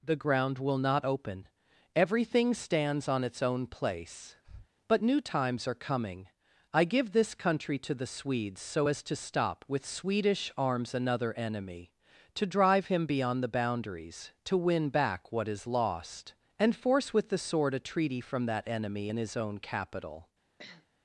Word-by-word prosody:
The 160 - +1
ground 135 -2 +1
will 135 0 0
not 135 +1 +2
open, 120 -9 -3 0.5
everything 235 +6 +4
stands 145 -7 0
on 130 -2 +2
its 125 +2 -4
own 125 0 0
place; 85 -6 -6 0.5
but 225 -1 +4
new 270 +6 +4
times 130 - -1
are 125 - -1
coming. 105 -8 -4 0.4
I 160 +2 +7
give 240 +4 +1
this 225 +1 +3
country 155 -5 0
to 135 +4 -4
the 130 0 -5
Swedes 115 -11 -4
so 150 -2 +1
as 145 0 0
to - - -3
stop - - -2
with 140 0 -3
Swedish 200 0 0
arms 125 -2 0
another 125 -2 0
enemy, 95 -6 -7 0.4
to - - 0
drive 195 0 +5
him 175 -3 +2
beyond 130 -4 0
the 125 -1 -2
boundaries, 110 -9 -3
to 190 - +2
win 170 -4 +2
back 140 -4 0
what 110 -2 -1
is 105 0 -6
lost, 115 -8 -2 0.3
and 220 +1 +5
force 255 -1 +2
with 215 -1 +3
the 190 - +1
sword 150 -5 +1
a 135 - -2
treaty 150 -7 -2
from 125 +1 -3
that 110 -3 -2
enemy 105 -2 -4
in 110 +2 -3
his 115 0 -4
own 105 -3 -4
capital. - - -7
135 Hz, 165 wpm, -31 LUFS, 115-170 Hz, 0.5 s, I